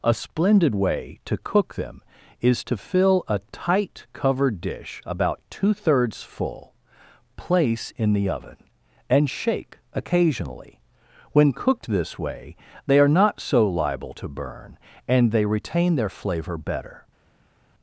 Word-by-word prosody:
A 115 Hz, -, +4 dB
splendid 170 Hz, -, +3 dB
way 100 Hz, -2 st, -2 dB
to -, -, -2 dB
cook -, -, 0 dB
them -, -, -8 dB, 0.4 s
is 125 Hz, 0 st, +3 dB
to 125 Hz, -, -2 dB
fill 185 Hz, -, +2 dB
a 105 Hz, -2 st, 0 dB
tight 190 Hz, +3 st, -2 dB
covered 135 Hz, -6 st, +1 dB
dish -, -, -8 dB
about -, -, -2 dB
two 205 Hz, +2 st, +1 dB
thirds 140 Hz, -, +1 dB
full, -, -, -8 dB, 0.6 s
place 145 Hz, -11 st, 0 dB
in 105 Hz, -2 st, +2 dB
the 100 Hz, -1 st, +1 dB
oven, 95 Hz, -, -6 dB, 0.5 s
and 145 Hz, 0 st, +4 dB
shake 225 Hz, -, -3 dB, 0.2 s
occasionally. 160 Hz, -, -1 dB, 0.5 s
When 150 Hz, -1 st, +6 dB
cooked 260 Hz, -, -1 dB
this 95 Hz, -8 st, -2 dB
way, -, -, -7 dB, 0.3 s
they 140 Hz, +1 st, +6 dB
are 145 Hz, -, +8 dB
not 195 Hz, +8 st, +4 dB
so 120 Hz, -6 st, +3 dB
liable 85 Hz, -6 st, -3 dB
to -, -, -8 dB
burn, 70 Hz, -2 st, -11 dB, 0.3 s
and 125 Hz, -2 st, +4 dB
they 110 Hz, -2 st, +3 dB
retain 165 Hz, +12 st, +1 dB
their 115 Hz, -8 st, 0 dB
flavor 85 Hz, -2 st, -5 dB
better. 75 Hz, -, -7 dB
125 Hz, 140 wpm, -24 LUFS, 105-170 Hz, 0.6 s, are